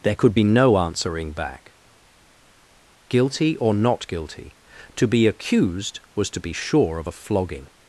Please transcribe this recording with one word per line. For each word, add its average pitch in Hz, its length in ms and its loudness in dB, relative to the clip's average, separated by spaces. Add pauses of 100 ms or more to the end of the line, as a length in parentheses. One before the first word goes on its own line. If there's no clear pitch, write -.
There 104 120 2
could 117 200 4
be 110 100 4
no 113 340 4
answering 82 560 -4
back. 73 400 -10 (1400)
Guilty 139 480 0
or 113 160 0
not 110 340 0
guilty, 80 480 -12 (400)
to 123 120 2
be 113 180 4
accused 104 760 0 (140)
was 101 180 -4
to - 80 -8
be 85 120 -8
sure 85 460 0
of 82 120 -8
a 85 60 -8
flogging. 87 540 -6 (220)